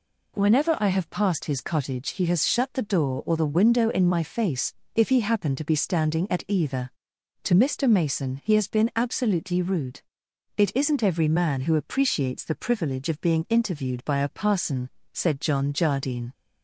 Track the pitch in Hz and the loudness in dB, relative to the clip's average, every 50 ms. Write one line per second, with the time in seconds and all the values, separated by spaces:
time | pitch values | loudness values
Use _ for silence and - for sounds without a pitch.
0 | _ _ _ _ _ _ _ 196 196 202 220 269 302 330 320 - 208 196 180 190 | _ _ _ _ _ _ _ 0 2 4 4 4 4 2 0 2 0 0 0 0
1 | 175 _ - 185 208 190 165 - - - 143 131 - - 170 151 131 - 131 127 | -2 _ -4 -2 0 0 0 -2 -2 -4 -4 -4 -4 -2 -2 -2 -2 -2 -6 -6
2 | 127 - - - 185 165 175 160 - - - 240 254 - _ 269 214 _ 202 175 | -6 -8 -4 -2 0 0 0 -2 -2 -2 0 -2 -2 -2 _ -6 -2 _ 0 0
3 | 147 135 131 131 - - 165 156 160 147 143 170 208 233 233 240 226 220 - 196 | 0 0 -2 -4 -2 -2 0 0 0 0 2 2 4 4 4 2 0 0 2 2
4 | 180 175 180 170 156 - - - 226 185 131 127 - - _ - - _ _ - | 2 2 2 0 -2 -4 -4 -2 -2 -2 -2 -4 -6 -8 _ -14 -20 _ _ 0
5 | 220 - 262 254 208 202 226 214 - 143 135 - 151 - 156 - - - 190 165 | 2 2 2 0 2 0 -2 -2 0 -2 -2 -2 0 -2 -2 -2 0 -2 0 0
6 | 156 156 147 160 175 - 185 170 - - 208 190 160 135 - 127 127 127 _ _ | 0 0 0 -2 -2 -2 -4 -4 -2 -2 -2 0 0 0 -2 -4 -6 -6 _ _
7 | _ _ _ _ _ _ _ _ _ - 180 180 247 294 - - 285 247 220 185 | _ _ _ _ _ _ _ _ _ 2 4 4 4 2 0 0 2 2 4 4
8 | 160 139 - - 135 131 131 139 _ - 214 214 202 - - 214 214 226 _ 226 | 2 0 -2 -4 -4 -4 -4 -4 _ 2 2 2 2 0 0 0 0 2 _ -2
9 | 247 240 - - 262 220 190 165 - - 175 180 175 180 190 165 135 127 - - | -4 -4 -2 -2 0 0 0 0 0 -2 -2 -2 0 0 -2 -2 -2 -4 -8 -12
10 | _ _ _ _ _ _ _ _ _ _ _ - 208 196 - 269 285 - 302 247 | _ _ _ _ _ _ _ _ _ _ _ 0 0 2 2 -2 0 0 0 2
11 | 226 196 160 170 160 151 156 170 175 160 139 131 131 160 160 156 - - - 269 | 2 0 2 2 2 2 4 2 2 2 0 0 0 0 0 0 0 -2 -2 0
12 | 277 - - - 135 127 127 - - - 151 _ - - 240 - 170 143 131 131 | 0 0 0 -2 -2 -2 -2 -6 -4 -6 -6 _ 0 -2 0 0 0 -2 -2 -2
13 | 139 - 156 - - 170 165 160 156 _ 226 233 226 - 165 143 135 127 127 120 | -2 -4 -4 0 0 2 2 2 0 _ 2 0 2 0 -4 -4 -2 -4 -4 -4
14 | - - 143 139 139 143 _ - - 208 208 180 - - 143 127 123 127 _ - | -2 -2 0 0 0 -2 _ -2 0 0 2 0 0 -4 -4 -4 -4 -6 _ -20
15 | - _ _ - - 175 147 143 - - 143 135 139 143 143 - 170 151 143 139 | -20 _ _ -2 -2 -2 0 0 -2 -2 0 0 0 -2 0 0 0 0 0 0
16 | 135 135 123 120 120 120 - _ _ _ _ _ | -2 -4 -4 -4 -6 -8 -10 _ _ _ _ _